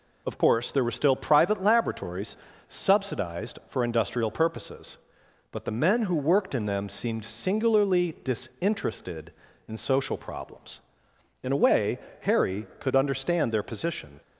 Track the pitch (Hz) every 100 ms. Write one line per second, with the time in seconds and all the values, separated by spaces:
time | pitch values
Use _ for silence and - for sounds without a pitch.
0 | _ _ 131 - 156 117 - 143 120 -
1 | 143 131 - 151 170 202 190 233 165 -
2 | 90 92 107 - - - _ - - 202
3 | - 123 87 85 113 - - 131 120 113
4 | 110 123 110 - 165 165 - 73 - -
5 | _ _ _ _ _ 110 - 110 160 240
6 | 202 165 139 190 196 123 104 101 101 -
7 | 120 113 - - - 214 226 214 202 180
8 | 175 - - 117 - _ 190 214 120 -
9 | - 80 78 _ - _ - 107 - 135
10 | - 104 - 73 67 - - - _ _
11 | _ _ _ _ 131 139 247 147 104 120
12 | - - - 226 104 95 107 - 135 135
13 | 139 135 - 175 127 107 - 110 175 -
14 | 76 71 _